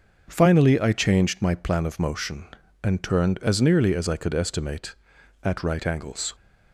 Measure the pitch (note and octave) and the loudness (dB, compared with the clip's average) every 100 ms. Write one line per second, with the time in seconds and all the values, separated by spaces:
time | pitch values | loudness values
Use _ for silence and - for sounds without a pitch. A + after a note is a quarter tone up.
0 | _ _ - - E3+ E3+ C#3 C3 A2+ A2+ | _ _ -16 2 4 6 6 4 2 0
1 | - F#2+ F2+ - F#2 E2+ - E2+ E2 - | 2 4 2 0 -2 -2 -2 -2 -2 -4
2 | D#2 D2+ - D2 - - _ _ G#2+ F#2 | -4 -4 -10 -10 -16 -20 _ _ -2 -2
3 | - F#2 F2 F#2 - G2+ C3+ F3 G#2+ F2 | 0 0 0 0 -2 0 2 4 2 0
4 | E2+ D#2 F2 D2+ F2 - D2 D2 - - | -4 -4 -2 -2 -4 -6 -6 -8 -12 -20
5 | _ _ _ _ G2 F2+ E2+ D#2+ F2 D#2+ | _ _ _ _ -6 -2 -4 -2 -4 -6
6 | D2 - - - _ _ _ | -10 -10 -10 -12 _ _ _